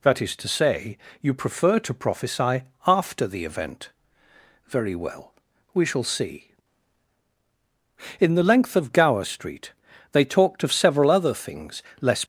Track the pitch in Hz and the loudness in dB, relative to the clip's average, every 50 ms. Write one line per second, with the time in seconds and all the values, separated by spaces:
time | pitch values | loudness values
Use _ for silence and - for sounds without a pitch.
0 | _ 143 123 - 110 92 - - - - - - 156 143 98 69 - 110 104 _ | _ 2 2 2 -2 -8 -8 -10 -8 -8 -2 0 2 0 0 -2 -6 -12 -14 _
1 | - - - _ - 139 131 135 - 123 - - - 180 214 226 220 - 120 _ | -20 -20 -20 _ -4 -4 -2 -2 -6 -6 -4 2 2 2 2 2 -2 -4 -10 _
2 | - 113 92 - - 120 - - 127 123 127 127 127 _ _ _ - 175 185 190 | -4 -4 -4 -2 -6 -8 -4 -2 -2 0 -2 -2 -6 _ _ _ 2 2 2 2
3 | 175 - - - 131 95 92 95 82 78 76 - 80 71 64 _ - - _ _ | 0 -6 -6 -6 -6 -4 -4 -8 -8 -8 -6 -6 -8 -8 -8 _ -20 -20 _ _
4 | _ _ _ _ _ _ _ _ _ _ _ _ _ _ - 127 110 101 90 85 | _ _ _ _ _ _ _ _ _ _ _ _ _ _ -4 -4 -2 -2 -6 -6
5 | 85 69 - - - _ _ _ _ _ _ _ _ _ _ 185 170 147 - 135 | -6 -8 -10 -10 -20 _ _ _ _ _ _ _ _ _ _ -2 0 0 -2 -4
6 | 113 - - - 123 80 69 - _ _ _ _ _ _ _ _ _ _ _ _ | -4 -4 -4 -6 -6 -6 -8 -16 _ _ _ _ _ _ _ _ _ _ _ _
7 | _ _ _ _ _ _ _ _ _ _ _ _ _ _ _ _ _ _ _ _ | _ _ _ _ _ _ _ _ _ _ _ _ _ _ _ _ _ _ _ _
8 | - - - - 196 165 165 180 175 190 226 254 247 - - 185 151 120 - 175 | -20 -20 -2 0 2 2 4 4 4 6 4 4 4 2 0 -2 -2 2 2 4
9 | 165 151 120 101 90 - - - - - 69 - - - _ _ _ _ - - | 4 4 4 0 -2 -6 -10 -10 -10 -12 -12 -12 -16 -20 _ _ _ _ -20 -20
10 | _ _ - 147 143 135 - 190 190 175 - - - 139 - - - 180 143 147 | _ _ 2 2 2 4 4 4 4 4 2 -4 -4 -2 0 2 2 2 4 4
11 | 143 143 175 196 175 147 104 - - - 76 73 78 - - - _ - - _ | 4 4 4 4 2 -2 -4 -4 -8 -12 -12 -12 -14 -14 -16 -18 _ -20 -14 _
12 | - 127 107 - - | 0 0 0 0 -2